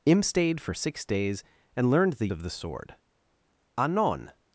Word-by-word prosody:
Im 170 +7 +7
stayed 170 -4 +2
for - - -6
six 155 -1 -4
days 100 -3 -2 0.3
and 125 0 +3
learned 180 +5 +5
the 110 -6 -2
of 85 -5 -6
the 90 - -7
sword. - - -9 0.8
Anon. - - +1
140 Hz, 160 wpm, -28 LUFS, 100-165 Hz, 0.8 s, Im